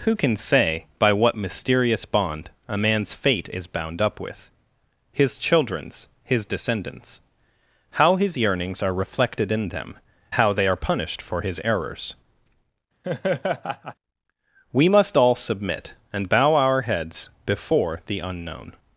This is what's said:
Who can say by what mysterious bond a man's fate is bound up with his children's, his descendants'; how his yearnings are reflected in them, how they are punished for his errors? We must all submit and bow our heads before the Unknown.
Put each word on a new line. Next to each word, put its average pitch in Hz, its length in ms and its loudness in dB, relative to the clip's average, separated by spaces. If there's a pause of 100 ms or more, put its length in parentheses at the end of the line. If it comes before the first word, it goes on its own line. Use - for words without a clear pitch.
Who 226 100 4
can 127 200 0
say 92 520 0 (100)
by 104 160 4
what 110 240 2
mysterious 117 680 0
bond 80 440 -2 (180)
a 113 80 -6
man's 107 380 0
fate 113 400 0
is 92 140 -8
bound 82 340 -6
up 107 180 -2
with - 300 -12 (640)
his 139 260 0
children's, - 720 -2 (160)
his 117 200 0
descendants'; - 800 -6 (720)
how 165 240 4
his 185 200 -2
yearnings 92 460 0
are 95 140 0
reflected 101 560 -2
in 110 180 -2
them, - 280 -10 (340)
how 107 200 4
they 98 140 2
are 95 220 0
punished 123 340 -2
for 85 200 -4
his 90 220 -4
errors? 92 520 -4 (2500)
We 147 160 6
must 196 280 4
all 123 200 6
submit 98 580 -4 (180)
and 98 160 -4
bow 135 260 4
our 131 260 2
heads 85 480 -4 (160)
before 98 640 0
the 101 120 -4
Unknown. 82 540 -8 (240)